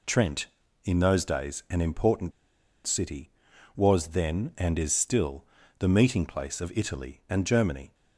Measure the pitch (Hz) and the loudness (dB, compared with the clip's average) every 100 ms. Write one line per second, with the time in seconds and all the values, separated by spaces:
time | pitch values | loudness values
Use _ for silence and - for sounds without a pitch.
0 | - 131 95 71 - _ _ _ - 87 | 0 0 0 -2 -10 _ _ _ 0 4
1 | 92 98 - 71 71 - _ 87 82 78 | 4 4 2 -4 -4 -12 _ -2 -2 2
2 | 110 113 87 _ _ _ _ _ - - | 2 2 -6 _ _ _ _ _ -6 -4
3 | 92 73 - _ _ - - - 101 95 | -4 -8 -16 _ _ -20 -18 2 4 4
4 | 80 87 80 82 139 - 90 82 76 - | 2 -2 0 -2 -4 -2 -2 0 -2 -2
5 | - 123 76 69 _ _ _ _ 92 98 | 0 0 -2 -6 _ _ _ _ 2 4
6 | 127 98 78 - 69 - 87 - - 67 | 4 2 -4 -6 -8 -8 -6 -4 -6 -8
7 | 65 - _ 98 90 117 101 67 65 _ | -10 -16 _ -2 2 2 2 -2 -12 _
8 | _ | _